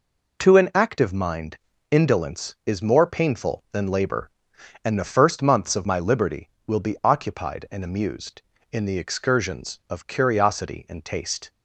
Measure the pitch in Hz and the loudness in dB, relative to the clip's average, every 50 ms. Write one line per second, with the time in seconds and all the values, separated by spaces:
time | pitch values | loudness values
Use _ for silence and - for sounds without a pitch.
0 | _ _ _ _ _ _ _ _ - 190 190 190 185 190 - 185 220 - - - | _ _ _ _ _ _ _ _ 6 8 8 8 6 6 2 0 0 0 2 0
1 | 127 95 90 98 92 87 80 82 80 78 - _ _ _ _ _ _ _ 147 151 | 0 0 0 -4 -4 -4 -4 -6 -8 -12 -14 _ _ _ _ _ _ _ 2 4
2 | 165 135 117 92 80 69 - - - - - _ _ 113 107 92 107 107 120 151 | 4 4 2 2 0 -4 -8 -10 -12 -14 -14 _ _ -4 -4 -2 0 4 4 4
3 | 170 170 - - 165 156 120 - - 85 - - _ _ - 104 101 95 92 95 | 4 4 0 -2 0 0 -2 -2 -4 -6 -6 -6 _ _ -6 -4 -2 -2 0 -2
4 | 98 - - 57 - _ _ _ _ _ _ _ - - - - _ 113 107 101 | -2 -2 -4 -8 -8 _ _ _ _ _ _ _ -20 -20 -20 -6 _ -2 -2 -2
5 | 90 - - 131 139 165 - - 139 139 135 110 90 - - 101 90 98 92 90 | -2 0 4 6 6 6 4 0 2 2 2 2 2 -2 -4 -4 -2 -2 -2 0
6 | 87 95 131 117 104 82 73 67 - _ _ _ _ - 110 107 95 107 101 - | 2 0 0 0 0 -4 -4 -8 -12 _ _ _ _ -2 -2 -2 -2 -4 -6 0
7 | - 113 143 - - 104 - - - 69 - - - - - 101 92 87 90 101 | 2 2 2 2 0 -10 -8 -6 -8 -8 -8 -10 -12 -12 -10 -10 -8 -6 -4 -2
8 | 107 87 64 - - - _ - _ _ _ _ _ _ - 117 104 98 98 90 | -2 -4 -4 -8 -14 -16 _ -20 _ _ _ _ _ _ -6 -4 -2 -2 -2 -4
9 | 80 - - - - 135 127 123 98 95 82 60 - - - _ _ _ 95 87 | -4 -6 -10 -4 0 0 0 0 0 -4 -8 -10 -12 -16 -16 _ _ _ -12 -10
10 | - - - - 131 127 113 101 101 104 98 - 95 76 - - - - 85 82 | -10 -10 -2 0 0 2 4 4 2 2 2 -2 -8 -10 -10 -14 -14 -14 -14 -14
11 | - - - 87 - - - - - - _ _ | -10 -8 -8 -8 -6 -6 -8 -10 -10 -18 _ _